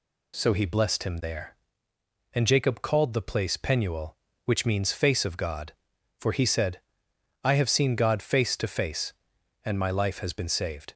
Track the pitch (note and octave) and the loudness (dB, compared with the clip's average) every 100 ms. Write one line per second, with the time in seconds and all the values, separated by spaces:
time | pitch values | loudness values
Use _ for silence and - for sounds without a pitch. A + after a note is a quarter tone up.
0 | _ _ _ - A#2+ G2+ G2 G#2+ G#2+ - | _ _ _ -2 0 2 0 0 0 0
1 | G2 E2+ E2 D#2+ - _ _ _ _ _ | -4 -4 -6 -8 -12 _ _ _ _ _
2 | _ _ _ B2 A2+ C3+ C3 A2+ - D3+ | _ _ _ -2 4 4 2 -2 0 2
3 | D3 A2 - A2 F#2 - - C3 G2 D#2+ | 2 0 -2 -2 -2 -4 0 2 0 -4
4 | D#2 _ _ _ - A#2+ A#2+ G2+ G2 - | -8 _ _ _ -2 0 2 0 -2 2
5 | C#3+ B2+ G2 F2 E2+ D#2 D2+ _ _ _ | 2 2 -2 -4 -4 -4 -10 _ _ _
6 | _ _ - - B2 - G2 F#2 _ _ | _ _ 0 2 2 2 0 -2 _ _
7 | _ _ _ _ B2+ C#3 C3+ - C#3 A#2 | _ _ _ _ 2 2 2 2 2 4
8 | A2+ G#2+ - C3+ B2 - A2 - F2 D#2+ | 2 2 2 2 2 -2 -4 -2 -4 -4
9 | - _ _ _ _ _ A2 G2 F#2+ F#2+ | -8 _ _ _ _ _ -4 -2 0 0
10 | G2+ - F#2 - F2 - F2 D2 - | 0 -2 -8 -6 -4 -2 -4 -6 -14